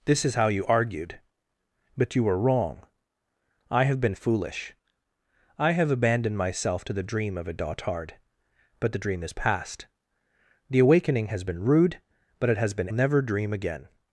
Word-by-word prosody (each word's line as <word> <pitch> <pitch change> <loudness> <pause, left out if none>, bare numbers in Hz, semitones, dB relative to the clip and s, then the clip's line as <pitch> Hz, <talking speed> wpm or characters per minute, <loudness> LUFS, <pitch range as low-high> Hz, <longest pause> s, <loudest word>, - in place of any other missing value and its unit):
This 145 0 +3
is 135 -4 0
how 110 -3 +4
you 100 -2 -1
argued; 115 -2 0 0.8
but - - -1
you 125 - +3
were 100 -4 +2
wrong. 125 +3 0 0.8
I 125 - +4
have 135 -1 +1
been 115 -6 +1
foolish. 110 -3 -3 0.9
I 155 +3 +3
have 170 -4 +2
abandoned 115 -4 +2
myself 90 -1 -2
to - - -5
the 100 -1 -4
dream 105 -1 -4
of 85 - -8
a - - -6
dotard; - - -6 0.6
but - - -1
the - - -3
dream 95 -4 -4
is 80 - -8
past. - - -3 0.8
The 130 - +3
awakening 140 -4 +5
has 105 -3 -6
been 90 -1 -6
rude, 160 - +4 0.4
but 125 - +1
it 115 - +3
has 110 -3 -1
been 95 -3 -4
never 135 +5 +3
dream 105 -3 -2
again." 100 -1 -6
115 Hz, 170 wpm, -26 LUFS, 100-130 Hz, 0.9 s, awakening